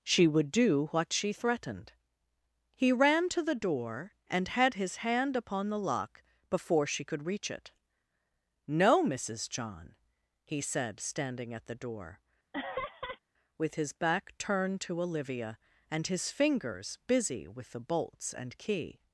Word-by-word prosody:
She 175 -3 +7
would 155 -2 +3
do 155 -12 +5
what 165 +2 0
she 205 0 +2
threatened. 235 - -3 0.8
He 255 -1 +5
ran 295 +7 +6
to 345 0 0
the 320 -1 +1
door 155 - -3
and 185 +1 0
had 255 +4 +4
his 190 -2 -3
hand 250 +4 +1
upon 205 -4 -2
the 210 0 -2
lock 195 - -3 0.3
before 170 -5 +2
she 145 - -1
could 155 0 -6
reach 195 +3 -3
it. - - -11 0.9
"No, 200 - +6
Missus 115 - -2
John," 105 -10 -8 0.5
he 150 -2 -4
said, 130 - -2
standing 125 -5 -5
at 115 - -11
the 120 - -9
door, 115 -3 -11 1.4
with 160 -1 -2
his 155 -4 -2
back 170 +3 0
turned 190 -1 -1
to 175 -2 -4
Olivia, 135 -10 -4 0.3
and 155 +1 -1
his 185 -2 -1
fingers 250 - 0
busy 235 - +1
with 125 0 -15
the 120 - -9
bolts 160 +7 -3
and 125 -1 -10
key. 200 - -4
170 Hz, 145 wpm, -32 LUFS, 130-210 Hz, 1.4 s, She